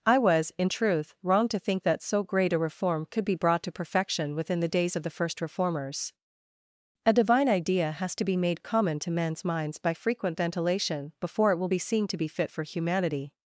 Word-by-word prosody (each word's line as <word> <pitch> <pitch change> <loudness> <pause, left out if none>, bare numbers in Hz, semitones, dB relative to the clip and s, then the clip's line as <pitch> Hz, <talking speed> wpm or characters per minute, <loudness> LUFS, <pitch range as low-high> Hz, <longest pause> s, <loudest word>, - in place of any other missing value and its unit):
I 230 +3 +7
was, 165 -10 +4
in 180 0 +2
truth, 185 -6 0
wrong 195 +5 +4
to 215 -3 -1
think 190 0 -2
that 165 -3 +2
so 205 -1 +1
great 190 -2 +1
a 165 - +3
reform 160 0 -1
could 220 -3 -2
be 195 - +1
brought 170 0 +2
to 180 - -6
perfection 170 -3 -1
within 165 +2 -2
the 170 - +1
days 175 +1 +1
of 170 - -3
the 170 - -4
first 170 +1 -3
reformers. 160 -4 -3 0.9
A 225 - +7
divine 240 +4 +5
idea 180 -4 +2
has 180 +3 -4
to - - -2
be 190 -1 +1
made 175 -2 0
common 205 -9 +1
to 170 - -4
men's 165 +1 -2
minds 160 -3 -2
by 170 -2 0
frequent 190 -2 -2
ventilation 170 -3 -1
before 205 +4 +2
it 180 - +2
will 185 +1 -2
be 185 0 +1
seen 215 +2 +1
to 190 - -4
be 160 -2 -1
fit 160 +1 -3
for 155 - -5
humanity. 165 -3 -2
175 Hz, 215 wpm, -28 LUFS, 160-190 Hz, 0.9 s, I